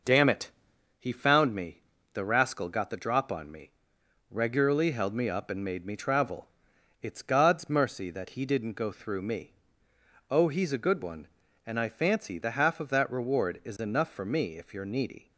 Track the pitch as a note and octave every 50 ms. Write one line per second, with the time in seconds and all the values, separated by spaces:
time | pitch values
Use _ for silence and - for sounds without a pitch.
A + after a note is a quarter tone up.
0 | _ - B2+ C#3 D3 C#3 A2 - - - _ _ _ _ _ _ _ _ _ _
1 | - B2+ A#2+ - - C#3+ C#3+ D3+ D#3 B2+ G#2 G2 F2 E2 - _ _ _ _ _
2 | _ _ _ A2+ F#2+ G2+ A2+ B2+ C3 - - - F#2+ F2 F2 A2 G2+ - - F#2
3 | - A2+ A#2+ C3+ C3 - F#2+ D#2+ D2+ D2 D#2 D#2 C#2+ - _ _ _ _ _ _
4 | _ _ _ _ _ _ G#2 G#2+ A#2 A2+ A#2 C#3 C#3 C#3 C#3+ D3 E3 E3+ C3+ A#2
5 | G2 G2+ G#2 A#2 B2 G#2+ F2+ G2+ - - F#2+ G2 G2 F#2+ F2+ F#2 F2 G2 G#2 -
6 | - - C3+ C#3+ C#3 - F2 B1+ - _ _ _ _ _ _ _ _ _ _ _
7 | - A2 - - - - C3 C3+ D3+ E3+ F3+ D#3 - - D3 D3 C3+ - - -
8 | G2 F2+ E2 F#2+ F#2 - - - C3+ C3 C#3+ B2+ A2 A2+ G#2+ - A2+ G#2 G2 -
9 | - A2 G2+ F#2+ F#2+ A2 A2+ F#2+ - - _ _ _ _ _ _ _ _ _ _
10 | _ _ _ - _ _ C3 D3+ F3 D#3+ C3+ F3+ F#3+ D3+ C#3 A#2 - E3+ G3 F3
11 | F#2+ E2+ E2 D#2 D2 - _ _ _ _ _ _ _ A2+ A2+ A#2 A#2 A2 - -
12 | D#3+ F3+ G#3+ G#3+ - - F#2 E2+ - A#2 A2+ C3+ D3 E3 E3 - D#3 C3+ C3+ C3+
13 | C3+ - B2 B2+ A#2+ B2 C#3 C3 G2+ F2 E2+ - _ A#2+ G#2 G2 A2+ G#2 G#2+ C#3+
14 | D#3+ - - - F#2+ G2+ C3 D#3+ B2+ F2 D#2+ E2 E2+ - - G2 G2 G2 A2 C3+
15 | B2+ - - - _ _ _